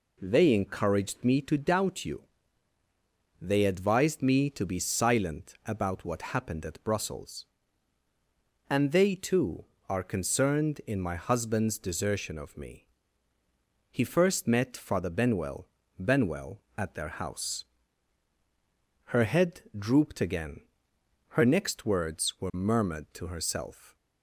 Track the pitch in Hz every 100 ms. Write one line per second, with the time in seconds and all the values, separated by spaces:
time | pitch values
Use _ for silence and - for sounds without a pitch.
0 | _ _ 92 127 175 107 95 - 104 101
1 | 98 - 120 135 - 147 143 180 196 185
2 | - 71 _ _ _ _ _ _ _ _
3 | _ _ _ _ 90 104 101 92 95 113
4 | 156 - 131 131 143 - 90 92 - -
5 | 117 120 90 76 - - - 107 98 95
6 | 85 80 - 131 - 80 80 - - 107
7 | - 62 - - - _ _ _ _ _
8 | _ _ _ _ _ _ _ 139 143 175
9 | 202 185 - 185 110 - - _ - 95
10 | - 101 90 - 139 147 156 147 - 101
11 | 87 87 - 123 117 110 110 - 95 85
12 | 101 101 - 80 71 - 65 - _ _
13 | _ _ _ _ _ _ _ _ _ -
14 | 120 - 185 - - 117 131 - - 95
15 | 90 87 123 98 71 - - _ _ -
16 | 92 139 98 71 69 110 _ - 98 -
17 | 78 - 82 - - - - _ _ _
18 | _ _ _ _ _ _ _ _ _ _
19 | - 123 110 160 180 - - 104 101 139
20 | 151 - 90 87 78 76 _ _ _ _
21 | _ _ _ - 120 170 - - 113 95
22 | 80 80 - - 95 87 98 113 98 78
23 | 73 - 87 85 - - 64 - - _
24 | _ _